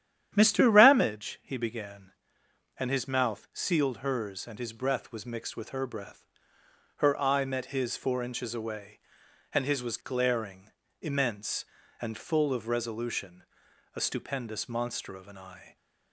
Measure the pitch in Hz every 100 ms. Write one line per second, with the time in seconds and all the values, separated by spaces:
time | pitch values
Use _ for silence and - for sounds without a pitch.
0 | _ _ _ - 220 - 254 208 247 269
1 | 127 104 - - _ 127 117 113 101 101
2 | 95 _ _ _ _ _ _ - 127 135
3 | - 135 123 104 - - - 165 139 110
4 | 139 127 104 95 - 107 117 110 131 127
5 | - 110 117 117 - - 110 135 131 110
6 | 98 - _ _ _ _ _ _ _ _
7 | 143 139 139 139 135 131 127 135 123 -
8 | 131 127 123 123 117 117 110 107 101 -
9 | _ _ _ _ _ 143 135 139 123 -
10 | - 127 127 120 107 95 101 _ _ _
11 | 165 143 131 104 - - - _ _ _
12 | 113 110 - 156 147 127 110 120 113 110
13 | 120 - 92 90 _ _ _ _ _ -
14 | - 127 - 135 117 107 - 117 120 -
15 | - 95 95 98 95 92 - _ _ _
16 | _